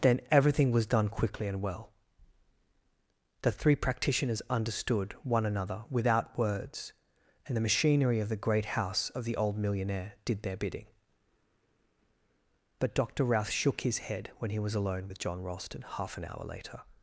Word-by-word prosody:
Then 125 Hz, -1 st, +6 dB
everything 145 Hz, -2 st, +6 dB
was 115 Hz, -2 st, +3 dB
done 110 Hz, -2 st, +3 dB
quickly 110 Hz, -1 st, -2 dB
and 95 Hz, -1 st, -3 dB
well. 100 Hz, -3 st, -5 dB, 1.5 s
The -, -, +4 dB
three 150 Hz, -1 st, +4 dB
practitioners 130 Hz, -3 st, 0 dB
understood 110 Hz, -3 st, -1 dB
one 115 Hz, -4 st, +2 dB
another 100 Hz, 0 st, -3 dB
without 115 Hz, -2 st, +2 dB
words, 105 Hz, -4 st, -2 dB, 0.5 s
and 125 Hz, -, -3 dB
the 115 Hz, -1 st, +1 dB
machinery 130 Hz, +1 st, +5 dB
of 105 Hz, -1 st, -2 dB
the 110 Hz, -, 0 dB
great 105 Hz, 0 st, +1 dB
house 100 Hz, -3 st, 0 dB
of 125 Hz, -1 st, -6 dB
the 115 Hz, 0 st, -2 dB
old 105 Hz, -1 st, 0 dB
millionaire 100 Hz, -1 st, -2 dB
did 110 Hz, -4 st, -1 dB
their 95 Hz, -2 st, -4 dB
bidding. -, -, -5 dB, 1.9 s
But -, -, -1 dB
Doctor -, -, +1 dB
Routh 110 Hz, -4 st, +2 dB
shook -, -, +2 dB
his -, -, +1 dB
head -, -, -7 dB
when 115 Hz, -, -3 dB
he 105 Hz, +1 st, -2 dB
was 105 Hz, 0 st, -2 dB
alone 95 Hz, -3 st, -2 dB
with 95 Hz, 0 st, -12 dB
John 90 Hz, +1 st, -4 dB
Ralston 90 Hz, -1 st, -8 dB
half -, -, -7 dB
an -, -, -7 dB
hour -, -, -10 dB
later. -, -, -11 dB
110 Hz, 160 wpm, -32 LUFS, 100-120 Hz, 1.9 s, Then